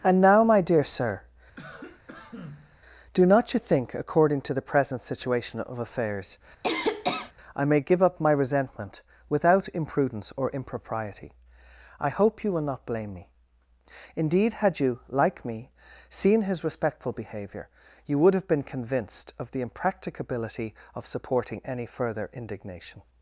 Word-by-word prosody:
And 185 Hz, -1 st, +6 dB
now, 195 Hz, +3 st, +9 dB
my 220 Hz, -3 st, +6 dB
dear 165 Hz, -4 st, +4 dB
Sir, 115 Hz, -7 st, +1 dB, 1.9 s
do 185 Hz, -1 st, +6 dB
not 210 Hz, +8 st, +5 dB
you 240 Hz, -, +2 dB
think, 165 Hz, -, 0 dB
according 150 Hz, -4 st, +2 dB
to 145 Hz, -, -3 dB
the 135 Hz, -, -3 dB
present 135 Hz, -4 st, 0 dB
situation 120 Hz, -2 st, -3 dB
of 120 Hz, +2 st, -8 dB
affairs, 110 Hz, -5 st, -4 dB, 1.2 s
I 140 Hz, -, -1 dB
may 150 Hz, +1 st, +4 dB
give 180 Hz, +6 st, +2 dB
up 180 Hz, -1 st, +4 dB
my 155 Hz, -1 st, +4 dB
resentment, 135 Hz, -7 st, -1 dB, 0.3 s
without 175 Hz, +6 st, +4 dB
imprudence 135 Hz, -, -3 dB
or 130 Hz, -2 st, -2 dB
impropriety? 115 Hz, -6 st, -8 dB, 0.7 s
I 145 Hz, -, 0 dB
hope 210 Hz, +10 st, +1 dB
you 210 Hz, -, 0 dB
will 165 Hz, -4 st, -2 dB
not 135 Hz, -4 st, -6 dB
blame 110 Hz, -4 st, -6 dB
me. 85 Hz, -7 st, -17 dB, 0.9 s
Indeed, 185 Hz, +8 st, +2 dB
had 200 Hz, -7 st, +1 dB
you, 130 Hz, -4 st, 0 dB
like 140 Hz, +7 st, 0 dB
me, 115 Hz, +1 st, -9 dB, 0.4 s
seen 210 Hz, +3 st, +5 dB
his 190 Hz, -5 st, -2 dB
respectful 155 Hz, -5 st, -2 dB
behaviour, 105 Hz, -4 st, -11 dB, 0.4 s
you 145 Hz, -1 st, 0 dB
would 185 Hz, +6 st, +7 dB
have 190 Hz, -1 st, -2 dB
been 160 Hz, -6 st, +1 dB
convinced 125 Hz, -5 st, -3 dB
of 120 Hz, -, -10 dB
the 130 Hz, -, -5 dB
impracticability 125 Hz, -, -5 dB, 0.2 s
of -, -, -10 dB
supporting 125 Hz, -4 st, -3 dB
any 125 Hz, -3 st, -7 dB
further 115 Hz, -2 st, -5 dB
indignation. 105 Hz, -7 st, -12 dB
140 Hz, 140 wpm, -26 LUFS, 120-175 Hz, 1.9 s, now